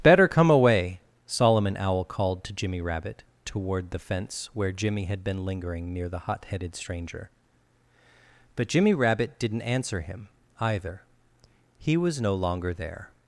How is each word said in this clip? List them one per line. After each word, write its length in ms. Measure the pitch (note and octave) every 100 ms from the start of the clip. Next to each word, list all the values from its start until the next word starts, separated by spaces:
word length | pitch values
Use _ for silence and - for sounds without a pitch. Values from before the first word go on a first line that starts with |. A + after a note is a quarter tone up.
"Better 240 | D#3 F3+ F#3
come 220 | - E3
away!" 500 | C#3+ B2 G#2+ F2+ F#2 _ _ -
Solomon 500 | - A#2 A2 G2+ F#2+
Owl 260 | G2 F#2
called 380 | F2+ - F#2+ F#2
to 80 | -
Jimmy 280 | G2+ G2 F2+
Rabbit, 420 | E2+ E2 G#2+ A2 _ _ -
toward 460 | G#2+ F#2+ F#2+ F2+
the 80 | F#2+
fence 500 | - F#2 G2 - -
where 180 | G#2+ F#2+
Jimmy 340 | F#2+ G#2+ G#2 F#2
had 180 | G2
been 220 | G2 F#2+ F#2
lingering 480 | F#2 F2 E2+ F2
near 160 | F2+ F2
the 100 | F2+
hot 260 | - G2+ -
headed 240 | F#2+ F2+ -
stranger. 540 | - F2 E2+ - - _ _ _ _ _ _ _ _ _ _ _ _ -
But 120 | A#2
Jimmy 260 | D#3 G#3
Rabbit 440 | F3 A#2 A2+ B2+ -
didn't 240 | A#2 A2+
answer 380 | - B2+ - G2
him, 300 | D#2+ F#2 G2+ _ _ -
either. 420 | A2+ G#2 F2 F#2 _ _ _ _ _ _ _ _
He 160 | - E3
was 240 | F3 D3
no 140 | G#2+
longer 400 | G2 F2+ F2+ F2
there. 360 | E2+ D#2+ E2+ - _